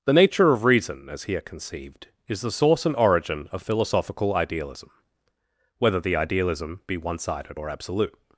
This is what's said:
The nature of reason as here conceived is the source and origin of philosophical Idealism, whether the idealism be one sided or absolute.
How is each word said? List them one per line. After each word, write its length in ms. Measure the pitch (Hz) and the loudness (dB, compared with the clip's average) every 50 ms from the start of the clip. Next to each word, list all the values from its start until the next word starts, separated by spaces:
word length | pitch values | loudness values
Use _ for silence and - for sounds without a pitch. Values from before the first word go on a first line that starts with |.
| _ | _
The 80 | - 139 | 6 6
nature 380 | 165 190 196 - - 190 160 | 6 6 6 6 4 4 4
of 120 | 135 107 107 | 4 4 4
reason 460 | 123 127 113 - - 69 67 69 69 | 4 4 4 2 -2 -12 -14 -12 -14
as 140 | 71 71 - | -12 -10 -6
here 160 | - 95 82 | -6 -6 -6
conceived 640 | - - - 78 - - - 73 67 69 69 _ - _ _ _ _ | -6 -10 -14 -14 -12 -12 -12 -12 -14 -16 -18 _ -20 _ _ _ _
is 140 | - 113 95 | -10 -8 -6
the 80 | 120 117 | -6 -8
source 380 | - - 147 151 165 151 - | -2 2 4 4 4 4 2
and 80 | 165 143 | -2 2
origin 520 | 117 117 104 90 85 - - 80 73 73 - | 4 4 4 4 4 2 -4 -8 -8 -8 -10
of 100 | - 92 | -12 -10
philosophical 720 | - - 110 110 104 - - 95 - - - - 104 101 98 | -6 -4 -2 -2 0 0 0 -2 -2 -2 -6 -4 -2 0 0
Idealism, 540 | 87 82 - 85 80 73 71 65 - - - _ _ _ _ _ _ _ _ _ _ _ _ _ _ _ _ _ | 0 -2 -2 -4 -8 -8 -8 -12 -16 -18 -20 _ _ _ _ _ _ _ _ _ _ _ _ _ _ _ _ _
whether 220 | _ 120 113 95 90 | _ 0 2 2 0
the 160 | - 95 87 | 0 0 0
idealism 640 | 78 78 78 95 92 92 90 80 76 82 76 87 95 _ | 0 0 0 0 0 0 0 -2 -4 -6 -10 -10 -14 _
be 100 | - 92 | -8 -8
one 220 | 85 78 85 85 82 | -6 -6 -6 -8 -6
sided 400 | - - 80 71 69 - 76 | -6 -6 -6 -8 -10 -12 -12
or 120 | 78 76 76 | -10 -8 -8
absolute. 480 | 73 - - - 92 101 104 - _ _ _ _ _ | -8 -10 -8 -6 -2 -2 -2 -2 _ _ _ _ _